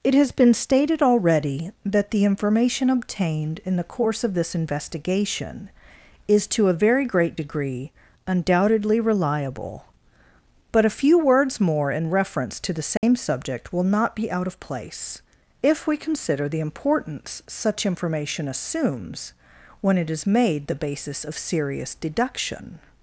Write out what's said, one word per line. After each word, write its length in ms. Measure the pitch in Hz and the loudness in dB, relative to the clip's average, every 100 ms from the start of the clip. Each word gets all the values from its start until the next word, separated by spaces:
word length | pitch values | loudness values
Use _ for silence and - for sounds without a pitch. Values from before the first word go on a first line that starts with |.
It 120 | 277 | 4
has 160 | 269 277 | 4 4
been 240 | - 247 | 6 6
stated 480 | 233 - 269 294 320 | 6 2 2 2 4
already 680 | 269 240 170 160 143 139 165 - | 4 4 4 2 2 -4 -8 -8
that 240 | 196 202 202 | 0 0 2
the 160 | 214 | 2
information 640 | 202 196 208 214 240 - 254 | 2 2 2 2 2 2 2
obtained 720 | 254 - - 170 156 151 160 | 2 -2 -2 -2 0 -4 -6
in 100 | 185 | -2
the 80 | 180 | -2
course 400 | - - 226 214 | -2 -2 -2 0
of 100 | 233 | -2
this 220 | 180 165 | 0 -2
investigation 1120 | 170 160 147 - 160 175 190 202 - 82 - 196 - - - - _ - | -2 -2 -4 -6 -8 -2 -2 -2 -4 -8 -10 -14 -20 -20 -20 -20 _ 2
is, 200 | 208 - | 2 4
to 220 | - 196 | 2 4
a 140 | 165 | 4
very 220 | 208 254 | 4 4
great 320 | 254 180 170 | 2 2 2
degree, 560 | - 147 156 139 127 139 _ _ _ | -2 -6 -4 -4 -6 -10 _ _ _
undoubtedly 760 | - 185 170 175 202 220 208 226 | -2 0 4 4 4 2 2 2
reliable; 840 | 226 208 151 147 139 135 92 98 - _ _ _ _ _ _ _ _ | 2 2 2 0 -4 -6 -10 -12 -18 _ _ _ _ _ _ _ _
but 140 | 226 | 2
a 60 | 214 | 2
few 280 | - 277 339 | 2 4 4
words 400 | 294 254 277 - | 6 4 2 0
more 320 | 180 151 143 | 0 0 -2
in 200 | 135 160 | -2 0
reference 500 | 190 185 - 123 - | 0 0 -4 -6 -6
to 120 | - | -6
the 100 | 160 | -6
same 340 | - - 233 247 | -6 -2 2 2
subject 560 | - 131 135 123 - | 0 -4 -4 -8 -4
will 100 | 175 | -2
not 320 | 185 208 233 | 0 2 0
be 160 | - 226 | -2 -4
out 160 | 180 185 | -4 -4
of 140 | - | -8
place, 600 | - 127 98 - - - _ _ _ _ | -10 -8 -8 -12 -14 -14 _ _ _ _
if 200 | 277 311 | 0 2
we 120 | - 302 | 0 -2
consider 520 | - 302 - 139 147 | -2 -4 -2 -2 0
the 120 | 156 | -2
importance 800 | 156 - 277 208 - 147 - - - | -4 -2 0 0 -2 -10 -12 -16 -16
such 360 | - 220 208 | -2 -2 0
information 640 | 208 175 175 156 147 - 143 | -4 -2 -2 -4 -4 -6 -6
assumes 840 | 131 - 330 262 127 82 - - _ _ - - - | -6 -6 -2 -2 -2 -8 -12 -14 _ _ -20 -20 -4
when 160 | 196 190 | 0 0
it 120 | 160 | 0
is 160 | 160 | -2
made 440 | 196 220 240 147 143 | 2 2 2 0 -4
the 80 | 143 | -6
basis 480 | 147 143 - 143 | -4 -6 -10 -10
of 120 | 151 - | -10 -10
serious 580 | - 170 143 139 131 | -4 -2 -2 -6 -8
deduction. 840 | - 160 156 254 - - - - 160 - _ | -8 -4 -2 -2 -4 -8 -8 -14 -18 -20 _